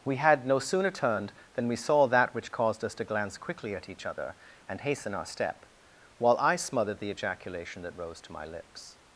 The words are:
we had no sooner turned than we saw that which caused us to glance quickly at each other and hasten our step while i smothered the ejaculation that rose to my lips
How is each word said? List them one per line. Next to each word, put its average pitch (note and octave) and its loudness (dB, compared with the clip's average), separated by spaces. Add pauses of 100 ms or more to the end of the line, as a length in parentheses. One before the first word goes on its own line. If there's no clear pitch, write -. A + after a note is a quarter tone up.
we C3+ 0
had C#3+ 6
no C3+ 4
sooner F#3 0
turned G#2+ 0 (200)
than A#2+ 0
we A#2+ 0
saw D3 4
that B2 4
which A2+ -6
caused A2+ 0
us G#2+ -4
to - -6
glance G#2 -2
quickly A2+ -8
at F2+ -10
each F#2 -14
other D#2 -8 (320)
and - -6
hasten C3+ -4
our E2+ -6
step - -6 (520)
while A#2+ 6
i D#3 4
smothered G#2+ -2
the G2+ -4
ejaculation F#2 -6
that E2 -8
rose E2 -10
to - -20
my D#2 -10
lips - -16 (180)